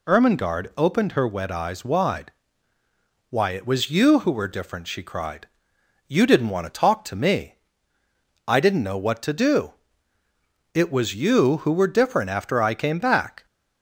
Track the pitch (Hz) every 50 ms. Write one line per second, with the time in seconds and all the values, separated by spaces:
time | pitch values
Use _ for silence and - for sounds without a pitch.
0 | _ - 180 226 247 254 196 123 98 87 82 85 92 - _ - 151 170 170 233
1 | 214 175 - 139 131 117 101 98 95 95 90 85 82 85 92 - - 120 147 185
2 | 190 143 90 73 - - _ _ _ _ _ _ _ _ _ _ _ _ _ _
3 | _ _ _ _ _ _ 123 113 104 92 92 95 - 117 131 127 - - 147 180
4 | 240 294 311 269 - 185 139 110 98 98 - 98 87 - - 87 85 - - -
5 | 87 - - 90 80 80 76 - - _ _ _ _ _ _ _ _ _ _ _
6 | _ _ 127 165 240 262 247 143 120 107 95 87 85 82 - - - 185 220 -
7 | - - 104 95 123 185 190 - - - _ _ _ _ _ _ _ _ _ _
8 | _ _ _ _ _ _ _ _ _ - 117 131 156 202 196 170 107 95 98 98
9 | 95 110 113 - - - 147 156 247 285 294 180 - - _ _ _ _ _ _
10 | _ _ _ _ _ _ _ _ _ _ _ _ _ _ _ 165 170 175 135 127
11 | 120 - 98 101 139 208 262 233 147 123 151 156 - 151 156 180 196 185 - 220
12 | 254 254 - - 104 92 98 101 - - - 120 110 110 113 - - 147 156 175
13 | 220 262 233 - - - _ - _ _ _ _ _ _ _ _